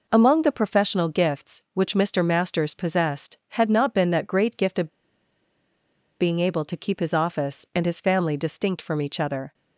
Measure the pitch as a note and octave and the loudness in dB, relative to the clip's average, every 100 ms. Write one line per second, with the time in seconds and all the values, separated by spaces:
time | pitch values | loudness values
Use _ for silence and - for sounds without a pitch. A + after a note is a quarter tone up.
0 | _ A3+ A#3 D#4+ D4+ - G#3+ G3+ G3+ F#3 | _ 4 6 4 2 0 0 0 0 0
1 | E3+ E3+ E3 C#3+ - - _ - F#3 G3 | 0 2 0 0 -10 -18 _ -2 0 2
2 | G3+ - E3+ E3+ F3+ - D3+ - E3+ F3 | 0 0 2 0 0 -2 -2 -4 -2 0
3 | E3 C#3+ - - _ - A3+ G#3+ C4+ G3+ | 0 -4 -10 -16 _ -2 2 4 2 2
4 | F3 E3 D3+ F#3+ A3+ - F#3+ - E3 _ | 2 2 0 0 0 0 -2 -2 -6 _
5 | _ _ _ _ _ _ _ _ _ _ | _ _ _ _ _ _ _ _ _ _
6 | _ _ F3 E3+ F3 E3 D3+ E3+ - F#3+ | _ _ -2 0 0 -2 -4 -6 -4 -4
7 | E3 D#3+ E3+ - C#3 - - F3 E3+ E3+ | 0 0 0 -2 -6 -6 -6 -2 -2 0
8 | F#3+ F#3+ E3 D3 D#3+ - G3 F3+ - D#3 | 0 2 0 -2 -4 -2 -4 -4 -4 -4
9 | C#3+ - D3+ C3+ C3+ _ _ | -2 -4 -4 -4 -8 _ _